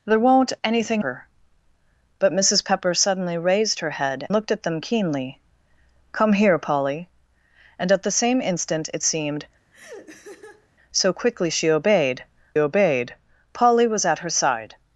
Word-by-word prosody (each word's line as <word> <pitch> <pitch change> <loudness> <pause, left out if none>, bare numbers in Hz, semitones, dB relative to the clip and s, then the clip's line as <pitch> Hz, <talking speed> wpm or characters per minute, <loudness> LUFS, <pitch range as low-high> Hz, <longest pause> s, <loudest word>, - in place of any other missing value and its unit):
There 220 +1 +2
won't 260 +2 +4
anything 225 -1 0
her." - - -8 0.9
But 290 0 +2
Missus 195 0 +4
Pepper 185 -2 -1
suddenly 185 -2 +1
raised 190 +5 +1
her 160 -3 -4
head 135 -1 -4
looked 215 +1 -1
at 220 -1 -2
them 165 -3 -4
keenly. 145 - -4 0.7
"Come 215 -1 +2
here, 200 -4 +4
Polly," 145 +3 -4 0.7
and 180 +2 0
at 195 -1 +3
the 205 -2 -2
same 245 +2 +2
instant 165 - -3
it 165 - -6
seemed, 150 -2 -1 1.5
so 190 -2 +3
quickly 190 -4 -2
she 160 +1 0
obeyed 155 -6 +2 0.3
obeyed, 150 -5 +1 0.4
Polly 235 -1 +4
was 210 -4 -1
at 155 -3 +1
her 170 - -8
side. 110 -8 -1
185 Hz, 140 wpm, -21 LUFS, 155-215 Hz, 1.5 s, won't